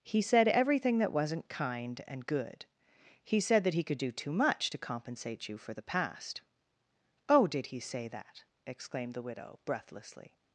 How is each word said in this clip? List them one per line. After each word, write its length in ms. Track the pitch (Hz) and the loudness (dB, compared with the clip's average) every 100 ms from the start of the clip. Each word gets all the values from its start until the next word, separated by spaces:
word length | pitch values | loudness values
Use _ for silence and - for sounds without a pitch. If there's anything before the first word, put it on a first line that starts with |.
"He 180 | - 220 | 2 0
said 260 | 196 233 220 | 6 6 6
everything 500 | - 254 277 254 233 | 4 4 2 2 2
that 140 | 220 | 2
wasn't 360 | 147 151 165 - | 2 0 -2 -6
kind 540 | - 135 120 120 120 - | -4 -2 -2 -6 -8 -8
and 180 | 135 | -10
good. 400 | 127 147 117 - - _ _ _ - - | -2 -2 -2 -10 -18 _ _ _ -20 -20
He 160 | - 214 | 0 0
said 240 | - 226 | 6 4
that 100 | 185 | 6
he 100 | 165 | 0
could 160 | 156 139 | 0 -2
do 140 | 131 | -2
too 200 | - 143 | -4 -4
much 400 | 170 285 - - | 2 2 2 -4
to 80 | - | -4
compensate 720 | - 120 123 120 117 113 - | -6 -6 -6 -8 -8 -8 -8
you 80 | 107 | -10
for 160 | - | -8
the 80 | 110 | -10
past." 600 | - 180 131 - - - _ _ _ _ _ _ _ _ - | -4 -4 -4 -8 -12 -12 _ _ _ _ _ _ _ _ 6
"Oh, 200 | 294 180 | 6 8
did 200 | 143 - | 2 -4
he 140 | 127 | -8
say 280 | - 127 117 | -6 -6 -6
that?" 340 | 107 - - _ _ - | -10 -14 -20 _ _ -14
exclaimed 480 | 127 - 139 123 | -12 -8 -6 -6
the 80 | 123 | -6
widow, 380 | 120 117 - - - | -8 -8 -12 -10 -4
breathlessly. 680 | 117 - 104 - - - _ _ | -4 -4 -16 -16 -18 -20 _ _